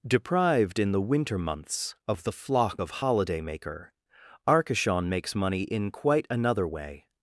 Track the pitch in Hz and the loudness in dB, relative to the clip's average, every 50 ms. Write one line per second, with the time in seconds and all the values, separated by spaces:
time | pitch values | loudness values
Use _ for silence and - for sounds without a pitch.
0 | - 117 127 120 _ - 175 180 180 175 156 123 107 90 92 113 104 101 98 98 | 0 0 0 0 _ 0 0 2 4 4 4 4 2 2 2 0 0 2 2 0
1 | 98 110 139 147 151 - 110 92 85 80 76 73 76 - - - - - - _ | 2 2 0 0 0 0 -2 -2 -2 -2 -4 -6 -6 -8 -6 -6 -6 -8 -10 _
2 | _ - 107 - - 113 - - - - 135 123 117 98 - - 92 - - - | _ -6 -6 -4 -4 -8 -8 -6 -4 0 2 2 2 2 0 -4 -6 -6 -4 -2
3 | 135 131 123 104 95 87 85 80 78 78 78 78 - 76 76 80 85 - _ _ | 0 2 4 2 2 2 -2 -4 -4 -6 -8 -8 -8 -10 -10 -10 -14 -20 _ _
4 | _ _ _ - - - - - _ - 151 165 160 - 120 - - 110 92 90 | _ _ _ -20 -20 -20 -20 -4 _ 4 4 4 4 2 -2 0 2 2 2 2
5 | 87 87 92 92 - - - 104 98 95 95 92 95 - - 107 104 101 - - | 2 0 -2 -2 -2 -2 -2 0 0 0 0 -2 -2 -2 -2 -2 -2 -4 -6 -2
6 | - 147 147 156 - _ 123 120 117 120 117 104 92 80 80 76 73 73 71 71 | 0 2 2 2 0 _ -2 0 0 2 2 0 0 -2 -4 -8 -8 -10 -12 -16
7 | _ _ _ _ | _ _ _ _